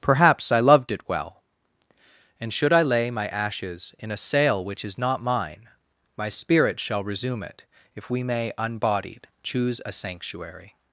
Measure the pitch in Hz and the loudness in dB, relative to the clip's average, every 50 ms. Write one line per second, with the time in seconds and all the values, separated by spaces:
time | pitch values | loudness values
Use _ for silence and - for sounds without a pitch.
0 | - - 135 135 175 165 143 - - - 123 113 117 135 147 143 127 - 107 92 | 4 2 4 6 6 4 6 4 2 2 4 4 8 8 8 8 6 -2 -8 -8
1 | _ - 90 78 73 - - _ _ _ _ _ _ _ _ _ _ _ _ _ | _ -4 -4 -4 -4 -8 -12 _ _ _ _ _ _ _ _ _ _ _ _ _
2 | _ _ _ _ _ _ _ _ 117 113 - - 147 147 170 165 165 135 123 117 | _ _ _ _ _ _ _ _ -8 -6 -2 0 2 4 4 4 4 4 2 2
3 | 117 123 120 110 107 - - 104 104 104 - - - 92 87 82 - - - _ | 0 0 -4 -4 -6 -4 -4 -4 -4 -4 -4 -6 -8 -8 -8 -8 -10 -12 -10 _
4 | - 110 107 - - - - 143 147 143 110 95 90 98 98 - - 104 92 - | -8 -6 -2 0 0 2 4 4 4 4 2 0 -2 -6 -8 -6 -8 -8 -4 -2
5 | 123 127 131 - 117 123 127 117 92 76 78 104 113 - _ _ _ _ _ _ | -2 -2 -2 -2 -2 -2 -2 -2 -2 -6 -10 -16 -20 -20 _ _ _ _ _ _
6 | _ _ _ - 107 107 - - - - 165 160 139 110 87 - - - 113 101 | _ _ _ -8 -6 -2 -2 -4 0 2 4 4 4 2 0 -4 -6 -4 -4 -4
7 | 98 101 101 - 123 127 127 110 87 90 - - - _ _ _ _ _ _ 107 | -2 -4 -4 -2 -2 -2 -4 -6 -8 -10 -14 -20 -20 _ _ _ _ _ _ -18
8 | - - 120 123 123 123 120 117 117 113 - - 113 113 117 107 120 110 104 98 | -6 -4 -4 -2 -2 -2 -2 -2 -4 -4 -4 -4 -6 -6 -4 -2 0 0 0 0
9 | - 92 - - - _ _ _ _ - - 127 123 123 120 - - 107 - - | -2 -6 -16 -16 -20 _ _ _ _ -4 -2 0 0 0 -2 -4 -4 -2 -2 -2
10 | - 98 90 87 - - - 90 85 82 87 87 87 - _ _ _ _ | -2 -2 -8 -10 -12 -12 -10 -10 -12 -12 -14 -18 -20 -20 _ _ _ _